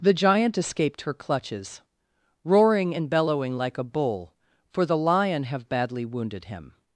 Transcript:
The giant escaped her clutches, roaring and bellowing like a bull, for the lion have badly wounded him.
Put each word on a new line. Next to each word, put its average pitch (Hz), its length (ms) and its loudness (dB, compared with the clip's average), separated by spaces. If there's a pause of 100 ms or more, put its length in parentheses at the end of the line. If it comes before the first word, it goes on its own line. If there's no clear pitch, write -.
The 190 120 4
giant 202 420 2
escaped 165 440 -2
her 147 120 -6
clutches, 113 680 -6 (640)
roaring 196 520 4
and 165 120 -2
bellowing 147 480 0
like 127 220 -4
a 131 60 -4
bull, 117 500 -4 (380)
for 185 120 0
the 165 140 0
lion 170 460 2
have 127 260 -8
badly 123 360 -2
wounded 113 400 -6
him. 82 280 -14 (220)